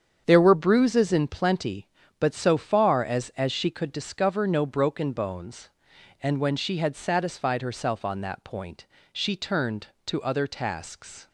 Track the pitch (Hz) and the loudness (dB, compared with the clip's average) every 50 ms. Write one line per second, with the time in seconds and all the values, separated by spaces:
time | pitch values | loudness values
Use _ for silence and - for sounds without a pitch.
0 | _ _ _ _ _ - 170 170 170 190 196 160 156 180 214 240 254 240 233 240 | _ _ _ _ _ 6 6 8 10 8 6 6 4 4 4 4 4 4 4 2
1 | 214 175 185 160 151 139 - - 180 180 185 180 - 123 95 101 - _ _ _ | 2 4 2 0 0 0 -2 0 2 2 2 2 -2 -6 -6 -6 -12 _ _ _
2 | _ _ _ _ 151 151 - - - 180 165 143 - - 208 208 220 196 147 127 | _ _ _ _ 0 0 0 2 2 2 2 2 2 0 2 4 4 4 4 2
3 | 117 - 120 123 123 - _ - 135 135 - - - 170 - - 165 143 - 147 | 0 0 -2 -4 -4 -6 _ -2 -2 -2 -2 -2 -4 -4 -4 -4 -8 -6 -6 -10
4 | - - - - 190 190 180 208 208 196 175 147 151 139 - 139 135 151 - - | -10 -10 -4 0 0 0 0 0 -2 0 2 0 0 0 0 0 0 0 0 -2
5 | 156 143 120 110 104 95 92 90 87 107 123 - - _ _ _ _ _ _ - | -4 -4 -2 -4 -4 -4 -6 -10 -12 -14 -16 -18 -20 _ _ _ _ _ _ -20
6 | - - _ _ - 139 143 135 143 143 139 139 - - 190 165 165 151 139 - | -20 -20 _ _ -4 -2 -2 0 0 -2 -2 -2 -4 -4 -2 -2 -2 -4 -4 -6
7 | - - 175 180 175 175 - - - 131 127 127 127 123 117 - - 127 113 - | -4 -2 -2 -2 -2 -4 -8 -4 -2 -2 -2 -2 -4 -6 -8 -4 -4 -4 -4 -2
8 | - 101 98 98 98 95 92 _ _ - - 117 98 87 80 - - _ _ _ | -4 -6 -6 -4 -6 -8 -8 _ _ -12 -10 -10 -10 -10 -14 -18 -20 _ _ _
9 | _ _ _ - - - 196 - - - 202 165 131 117 110 104 - - _ _ | _ _ _ -6 -4 -4 -4 -6 -6 -4 -2 -2 -2 -2 -4 -6 -10 -14 _ _
10 | _ - - 156 - 127 131 143 143 135 - - 131 107 90 80 80 - - _ | _ -6 -6 -4 -4 -2 -2 -2 -2 -4 -4 -6 -6 -4 -4 -6 -10 -14 -18 _
11 | - - - - - _ | -20 -20 -20 -20 -20 _